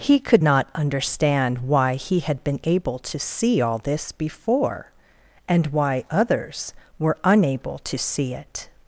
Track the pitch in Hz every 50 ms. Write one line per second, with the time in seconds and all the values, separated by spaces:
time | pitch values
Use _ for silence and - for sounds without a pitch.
0 | - - 285 269 - - - 190 151 151 143 135 131 - _ 165 147 143 139 135
1 | - - - - 156 147 143 139 131 123 123 123 127 131 147 139 131 127 127 131
2 | - - 185 175 - - 143 131 - 147 139 131 - 160 175 185 - 135 123 127
3 | - - - 143 - - - - 226 240 247 160 120 117 113 110 - 139 147 151
4 | - - - _ 156 151 - - _ - 240 285 269 117 110 - - - _ _
5 | _ _ _ _ _ _ _ _ _ - 175 175 156 147 143 151 143 139 135 131
6 | - _ 147 180 233 233 143 113 98 - - - - - - - - - - -
7 | 156 160 - - - 185 202 214 180 139 135 127 - 147 139 143 - - - 131
8 | - - - - 139 127 123 135 - _ _ - - - _ - -